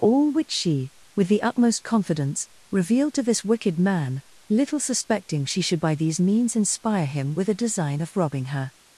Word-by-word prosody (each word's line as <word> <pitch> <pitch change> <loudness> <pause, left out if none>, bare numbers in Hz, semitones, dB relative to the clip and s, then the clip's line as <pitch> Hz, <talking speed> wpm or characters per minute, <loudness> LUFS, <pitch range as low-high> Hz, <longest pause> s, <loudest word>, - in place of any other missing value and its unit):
All 275 +7 +5
which 315 +1 -1
she, 140 -7 0 0.2
with 200 -3 +2
the 210 +3 +3
utmost 235 -1 +2
confidence, 170 -10 -1 0.2
revealed 235 - +2
to 275 - +1
this 235 -7 +1
wicked 215 -5 0
man, 165 -8 0 0.3
little 275 +7 +2
suspecting 215 - -1
she 185 +7 -1
should 170 -1 0
by 155 -2 +1
these 160 +2 -1
means 225 +6 +3
inspire 210 -3 +1
him 140 +1 -4
with 190 +4 -2
a 215 - +3
design 185 -10 -2
of 165 +3 -6
robbing 145 -8 -1
her. 135 -1 -5
195 Hz, 180 wpm, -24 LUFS, 155-230 Hz, 0.3 s, All